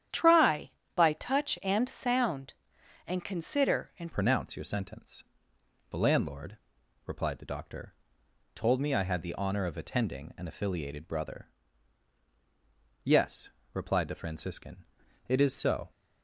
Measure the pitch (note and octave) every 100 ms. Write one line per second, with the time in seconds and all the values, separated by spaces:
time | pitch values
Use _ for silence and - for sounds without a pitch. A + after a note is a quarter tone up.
0 | _ - E4 E4 A3 D3+ - _ _ -
1 | D#3+ D#3 - C#4 D4 - F#3+ G3+ B3 -
2 | B3 B3+ A#3 C#3 C3+ - _ _ - -
3 | - F3+ - F#3 - C#4+ B3+ C3 - -
4 | E3+ - G#2 A#2+ - - - G#2 F#2+ -
5 | - - - _ _ _ _ _ _ E2+
6 | A2+ D3+ D#2+ C#2+ E2 - _ _ _ _
7 | - - D#2 C#2+ - D2+ - - - _
8 | _ _ _ _ _ - A2+ B2+ D3 A#2+
9 | F#2 F2+ E2+ - G2 G2+ F2+ D#2+ - B2
10 | A2 C#2 C#2+ - F2 - G2+ F2+ C#2+ D2
11 | D#2+ D#2 D#2 - - _ _ _ _ _
12 | _ _ _ _ _ _ _ _ _ _
13 | - D3 D#2 - - _ _ F#2+ - F#2+
14 | D#2+ E2+ E2 D#2 F#2+ - - F#2 - _
15 | _ _ - C3 C#3+ - C3+ E2+ - _
16 | _ _